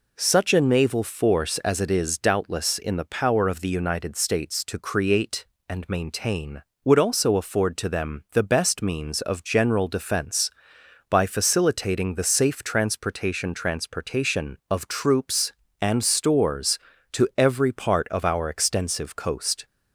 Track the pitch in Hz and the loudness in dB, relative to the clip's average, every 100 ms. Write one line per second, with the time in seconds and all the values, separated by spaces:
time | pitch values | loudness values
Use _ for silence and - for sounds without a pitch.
0 | _ - - 180 - 180 135 127 135 117 | _ -4 2 2 4 2 4 4 4 0
1 | 107 - 117 90 78 - - 95 95 95 | -4 0 2 4 0 -2 -2 -2 0 0
2 | 80 - 107 101 - 82 - - - 90 | 0 0 2 0 -2 -4 -2 -4 -2 -4
3 | 82 - 127 113 95 85 92 90 87 85 | -4 -2 2 2 2 0 -2 -2 -2 -2
4 | 82 73 - 90 76 - - 92 - 107 | -4 -6 -2 -2 -2 -6 -6 -8 -2 0
5 | 98 101 - - - _ - 92 87 90 | 2 2 2 -8 -12 _ -10 -8 -4 -4
6 | 80 - 117 92 73 71 _ _ 131 143 | -4 -6 -4 -4 -6 -12 _ _ 4 6
7 | 196 240 127 98 - 101 95 85 92 85 | 4 2 2 2 0 0 0 0 -4 -2
8 | 78 73 _ 117 101 127 175 - 98 80 | -4 -8 _ 0 2 2 2 -2 -2 -2
9 | 76 76 - 92 - 110 117 107 92 92 | -4 -6 -4 -6 0 2 4 2 0 -4
10 | - 92 73 - - _ _ - - - | -2 -4 -2 -4 -4 _ _ -20 -20 -20
11 | _ 95 98 - - 180 175 - 101 92 | _ 2 2 0 0 2 2 2 -2 0
12 | 92 87 90 - 135 - - 113 107 - | -2 -2 -2 2 2 0 -2 0 0 -2
13 | 104 - 98 90 95 85 92 82 - - | -6 -4 -4 -2 -6 -4 -4 -4 -6 -10
14 | - 127 135 95 73 67 _ 92 - - | -6 -4 -2 -2 -4 -12 _ -4 -4 -2
15 | 143 131 - - - _ _ _ 101 117 | 2 2 2 -4 -4 _ _ _ 0 2
16 | - - 151 151 90 69 69 - _ _ | 0 0 2 4 2 0 -4 -4 _ _
17 | _ - 120 - 131 127 135 - - 90 | _ 0 2 4 2 4 0 0 0 0
18 | - 92 87 85 80 - - 98 90 - | 0 0 0 0 -4 -2 -2 0 -2 -4
19 | 76 - 87 69 - - - _ _ | -6 -6 -6 -4 -4 -6 -10 _ _